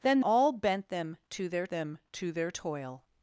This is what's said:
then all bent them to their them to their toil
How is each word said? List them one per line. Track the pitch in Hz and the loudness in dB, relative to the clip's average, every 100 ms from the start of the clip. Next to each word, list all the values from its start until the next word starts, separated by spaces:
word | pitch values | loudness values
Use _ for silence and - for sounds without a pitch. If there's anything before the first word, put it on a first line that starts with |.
then | 262 269 | 4 4
all | 226 233 285 | 6 6 4
bent | 240 202 190 - | 2 0 0 -2
them | 180 160 165 _ | -6 -4 -8 _
to | - 180 | -6 -2
their | 175 185 | -2 -2
them | 170 156 151 _ | -4 -6 -8 _
to | - 175 | -8 -4
their | 165 165 | -2 -4
toil | - 170 147 131 131 _ _ | -4 -6 -6 -8 -12 _ _